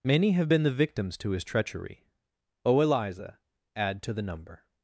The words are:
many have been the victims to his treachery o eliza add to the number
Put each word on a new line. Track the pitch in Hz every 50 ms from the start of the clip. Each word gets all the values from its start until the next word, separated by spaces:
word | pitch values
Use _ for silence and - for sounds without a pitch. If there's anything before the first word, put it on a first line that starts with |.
| -
many | 131 139 160 190 214
have | 185 180 170
been | 156 160 160 156
the | 147
victims | 127 127 151 156 _ 117 101 92 90
to | - - 104
his | 95 92 -
treachery | - - 113 107 - - 87 90 - - _ _ _ _ _ _ _ _ _ _ _ _ _ _
o | 120 127 139
eliza | 151 151 147 120 107 101 90 90 - - - _ _ _ _ _ _ _ _
add | 110 104 98 98 101 -
to | - 107
the | 107
number | 101 95 85 82 82 - - - _ _ _ _